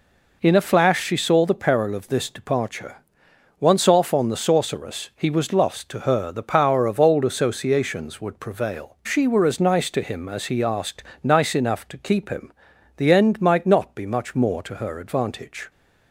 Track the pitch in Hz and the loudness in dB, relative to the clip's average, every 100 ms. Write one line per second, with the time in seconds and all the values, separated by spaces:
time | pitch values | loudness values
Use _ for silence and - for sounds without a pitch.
0 | _ _ _ _ 165 190 - 180 175 175 | _ _ _ _ 4 4 4 4 4 2
1 | - 175 - 165 170 185 - 123 107 101 | -2 -4 2 2 4 0 2 0 0 -6
2 | - 131 - - - 131 110 - - - | -4 -4 -4 -12 -4 -4 -4 -8 -16 -18
3 | _ _ _ _ _ _ 147 190 - 175 | _ _ _ _ _ _ 2 4 6 4
4 | 175 147 117 110 - 160 - 78 82 - | 4 0 0 -2 2 2 0 -10 -10 -14
5 | - _ 160 156 143 190 139 - - 110 | -16 _ -2 -2 0 0 0 -4 -12 -6
6 | - 120 87 95 - 160 143 135 117 107 | -2 -2 -2 -10 -2 2 2 2 0 4
7 | 160 156 131 - 127 - 131 139 131 92 | 4 4 -2 0 -2 -2 -2 -2 -2 -8
8 | 76 - 107 - - 101 113 85 73 _ | -10 -10 -12 -10 -14 -6 -6 -6 -14 _
9 | - 294 269 226 165 131 180 185 - - | -6 -2 2 2 2 2 2 2 0 -4
10 | - 92 92 101 - 120 117 107 - - | -4 -8 -8 -10 -6 -4 -2 -4 -8 -12
11 | - - 127 156 151 147 120 107 - 131 | -20 -8 2 2 2 0 0 -2 -6 -18
12 | - 202 - - - _ _ _ _ _ | -4 -4 -2 -12 -12 _ _ _ _ _
13 | 139 185 220 214 180 170 185 185 - - | 4 6 4 2 2 2 2 2 2 -10
14 | 101 120 - 131 117 87 - 98 104 82 | -6 -6 -4 0 0 -2 -8 -8 -8 -8
15 | 92 139 113 - - - - _ _ _ | -4 -2 -2 -6 -16 -16 -16 _ _ _
16 | _ | _